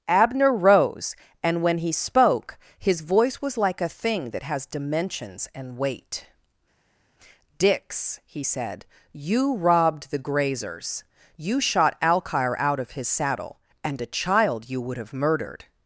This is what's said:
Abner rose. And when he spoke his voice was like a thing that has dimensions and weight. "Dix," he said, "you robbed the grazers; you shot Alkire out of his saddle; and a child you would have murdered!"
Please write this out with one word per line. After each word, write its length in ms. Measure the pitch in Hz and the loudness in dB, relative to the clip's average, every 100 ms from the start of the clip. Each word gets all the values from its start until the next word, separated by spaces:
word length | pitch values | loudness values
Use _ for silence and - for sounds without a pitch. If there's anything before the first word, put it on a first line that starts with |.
| - | 2
Abner 460 | 180 233 262 277 | 4 4 4 2
rose. 600 | 233 185 202 127 - - - - _ | 6 6 8 6 -2 -10 -12 -20 _
And 200 | 170 170 | -2 2
when 160 | 170 170 | 0 0
he 120 | 165 | -2
spoke 640 | 156 - 254 233 123 - - - _ | -4 0 4 4 4 -4 -20 -20 _
his 240 | 196 170 | -2 -2
voice 400 | 156 196 254 - | 2 2 2 -2
was 160 | 277 240 | -6 -2
like 240 | 196 185 | -2 -2
a 80 | 170 | -6
thing 420 | - 226 214 123 | -4 -4 -2 -4
that 120 | 101 | -8
has 220 | 135 143 | -6 -6
dimensions 800 | - 147 143 156 180 - 107 92 - | -6 -6 -4 -2 -4 -6 -12 -10 -10
and 220 | 131 131 123 | -10 -14 -4
weight. 500 | 139 120 _ - - _ _ _ _ _ _ _ _ _ - _ _ _ | -4 -4 _ -14 -14 _ _ _ _ _ _ _ _ _ -20 _ _ _
"Dix," 600 | 196 170 _ - - - | 2 2 _ -8 -6 -8
he 180 | _ 156 | _ -8
said, 440 | 139 - 113 95 - _ _ | -6 -4 -4 -6 -14 _ _
"you 420 | - 147 226 277 | -12 -2 0 0
robbed 560 | 233 170 170 165 151 - | 2 4 6 4 0 -8
the 80 | 143 | -6
grazers; 840 | 139 143 139 127 104 85 - - _ _ _ - | -2 0 0 -2 -6 -8 -10 -10 _ _ _ -10
you 240 | 160 262 | -2 -2
shot 380 | - 196 156 - | 0 2 2 2
Alkire 540 | 160 180 - 147 127 123 | 2 2 0 -2 -2 0
out 220 | 143 139 | 0 -2
of 120 | 123 | -6
his 160 | - 123 | -6 -4
saddle; 520 | - 143 123 87 - _ _ | -2 -2 -4 -8 -14 _ _
and 180 | 151 135 | -6 -6
a 40 | |
child 640 | 117 - 180 202 208 117 117 | -8 -6 0 2 2 0 -6
you 120 | 131 | -6
would 160 | 123 127 | -6 -8
have 160 | 110 | -8
murdered!" 520 | 131 147 160 78 - - _ | -2 0 0 -4 -12 -20 _